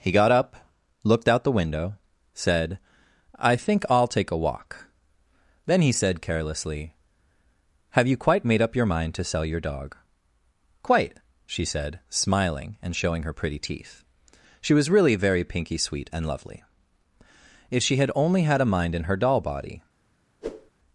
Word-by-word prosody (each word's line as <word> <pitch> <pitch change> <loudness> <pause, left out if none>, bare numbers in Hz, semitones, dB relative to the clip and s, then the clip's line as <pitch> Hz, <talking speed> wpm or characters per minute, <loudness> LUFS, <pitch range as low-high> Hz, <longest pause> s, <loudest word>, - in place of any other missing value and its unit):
He 95 - -1
got 105 +4 +6
up, 125 +1 +3 0.5
looked 115 +2 +4
out 120 +1 +4
the 140 - +2
window, 85 - -2 0.4
said, 85 +2 -1 0.6
"I 120 -1 +3
think 205 +11 0
I'll 125 -1 +5
take 105 -4 -2
a - - -1
walk." 80 - -5 0.8
Then 175 +2 +5
he 135 - +5
said 95 -7 0
carelessly, 80 -1 -5 1.0
"Have 125 - +4
you 135 -1 +2
quite - - +3
made 115 -1 +3
up 115 +1 -1
your 120 -3 +2
mind 80 -3 -2
to - - -5
sell 80 - -3
your 80 +2 -4
dog?" 70 -3 -8 0.9
"Quite," - - +2 0.3
she - - -4
said, 75 +4 -5
smiling 95 0 -1
and 85 -1 -7
showing 85 -3 -1
her 80 0 -7
pretty 75 -2 -6
teeth. - - -10 0.6
She - - +2
was 150 +1 +4
really 185 - +6
very 95 -3 +1
pinky 85 -1 -6
sweet 75 -2 -3
and 80 0 -5
lovely. 75 -3 -9 1.1
If 125 -2 0
she 135 - +3
had 140 0 +2
only 170 +7 +3
had 145 -4 +3
a 125 -7 +2
mind 85 -2 -1
in 85 - -4
her 95 +4 -1
doll 130 +5 +3
body. 70 -7 -9
95 Hz, 165 wpm, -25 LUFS, 80-125 Hz, 1.1 s, got